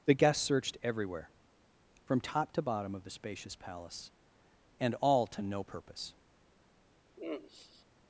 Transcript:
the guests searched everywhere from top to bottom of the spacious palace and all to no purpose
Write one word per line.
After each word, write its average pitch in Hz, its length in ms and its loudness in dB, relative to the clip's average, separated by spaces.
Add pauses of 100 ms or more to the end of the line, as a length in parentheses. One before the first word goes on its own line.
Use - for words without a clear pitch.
the 147 80 10
guests 147 280 6
searched - 400 0
everywhere 98 500 -4 (720)
from 131 160 2
top - 320 0
to 165 100 0
bottom 104 320 -4
of 92 100 -10
the 95 60 -14
spacious - 460 -10
palace - 560 -14 (680)
and 120 160 0
all 135 320 4
to - 140 -8
no 101 220 -4
purpose - 500 -12 (2000)